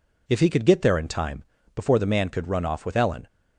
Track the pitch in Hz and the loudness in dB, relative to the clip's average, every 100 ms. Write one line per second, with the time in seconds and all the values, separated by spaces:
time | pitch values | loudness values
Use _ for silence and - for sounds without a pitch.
0 | _ _ _ 123 170 139 113 185 - 87 | _ _ _ 0 2 2 2 4 4 2
1 | 80 - 78 71 _ _ _ - - 120 | -2 -6 -6 -8 _ _ _ -8 2 2
2 | 101 107 92 92 85 92 82 78 - 113 | 2 0 -2 -6 -4 -4 -4 -6 -4 -2
3 | 117 80 - _ _ | -2 -4 -16 _ _